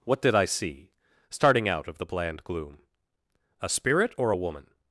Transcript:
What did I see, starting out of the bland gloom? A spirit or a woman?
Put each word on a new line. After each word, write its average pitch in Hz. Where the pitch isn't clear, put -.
What 131
did 123
I 101
see, 73
starting 123
out 82
of 85
the 90
bland 85
gloom? 76
A 98
spirit 170
or 120
a 104
woman? 85